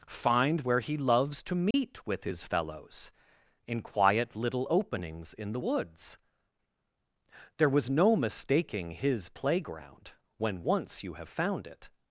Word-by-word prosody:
Find 130 Hz, +7 st, +3 dB
where 125 Hz, -2 st, +3 dB
he 150 Hz, +5 st, -3 dB
loves 135 Hz, +2 st, +2 dB
to 180 Hz, -, -3 dB
meet 215 Hz, +8 st, 0 dB
with 100 Hz, -3 st, -3 dB
his 85 Hz, -2 st, -5 dB
fellows, 80 Hz, -2 st, -4 dB, 0.6 s
in 115 Hz, -1 st, -3 dB
quiet 105 Hz, +4 st, +3 dB
little 120 Hz, +3 st, -1 dB
openings 85 Hz, -, -1 dB
in 105 Hz, -1 st, -7 dB
the 125 Hz, -, -3 dB
woods. 85 Hz, -9 st, -3 dB, 1.4 s
There 155 Hz, -2 st, +6 dB
was 140 Hz, -1 st, +2 dB
no 195 Hz, +11 st, +6 dB
mistaking 110 Hz, -, 0 dB
his 120 Hz, -1 st, -1 dB
playground -, -, -4 dB, 0.3 s
when 100 Hz, -6 st, -2 dB
once -, -, 0 dB
you -, -, -8 dB
have -, -, -12 dB
found -, -, -2 dB
it. -, -, -16 dB
120 Hz, 140 wpm, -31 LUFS, 100-145 Hz, 1.4 s, There